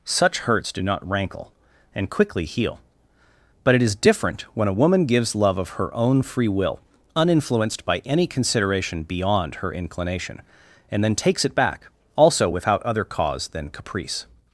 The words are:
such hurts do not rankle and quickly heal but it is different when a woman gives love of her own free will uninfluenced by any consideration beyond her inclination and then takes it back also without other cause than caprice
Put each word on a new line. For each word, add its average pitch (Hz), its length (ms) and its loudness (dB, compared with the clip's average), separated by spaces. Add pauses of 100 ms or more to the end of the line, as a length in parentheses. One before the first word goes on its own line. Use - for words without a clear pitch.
such - 360 0
hurts - 320 -2
do 95 100 -8
not 95 260 -2
rankle 98 440 -4 (420)
and 101 160 -4
quickly - 360 0
heal 98 340 -4 (840)
but 127 120 4
it 123 60 4
is 110 140 2
different 190 460 2 (140)
when 107 120 2
a 95 60 0
woman 170 320 4
gives 120 300 0
love 101 220 2
of 90 140 -4
her - 220 -4
own 127 300 2
free 120 240 -2
will 95 320 -2 (360)
uninfluenced 147 680 0
by 90 200 0
any 156 200 2
consideration 98 760 -2
beyond 90 520 -2
her 92 160 -6
inclination 87 680 -6 (480)
and 104 140 0
then 107 120 2
takes - 300 0
it 135 100 -2
back 113 300 0 (300)
also 147 340 6
without 90 360 0
other 110 200 -2
cause 73 460 -2
than 76 200 -8
caprice - 560 -10 (280)